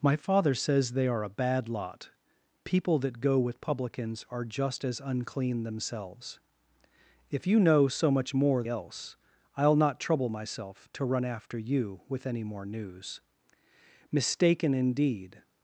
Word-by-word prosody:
"My 140 0 +5
father 170 -2 +3
says 135 -1 +2
they 130 +1 +1
are 115 -4 0
a 105 - -5
bad 130 +3 -1
lot. 110 -3 -7 0.5
People 185 -3 +2
that 125 -3 -4
go 135 0 +3
with 120 -1 0
publicans 125 -6 -4
are 120 0 -5
just 130 +4 -3
as 125 -3 -2
unclean 125 -2 -3
themselves. 110 -3 -7 0.9
If 140 - -4
you 210 +5 +6
know 155 -7 +7
so 145 +4 +1
much 135 0 +1
more 135 -2 +3
else, 120 -2 -7 0.4
I'll 150 +2 +5
not 150 -3 +3
trouble 135 -7 +1
myself 110 -3 -8
to 140 - -4
run 130 0 +1
after 120 -1 -6
you 110 -5 -2
with 130 -1 -5
any 120 -3 -3
more 105 -2 -8
news. 100 -3 -9 0.9
Mistaken, 160 +2 +3
indeed!" 130 -7 0
130 Hz, 150 wpm, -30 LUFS, 115-140 Hz, 0.9 s, know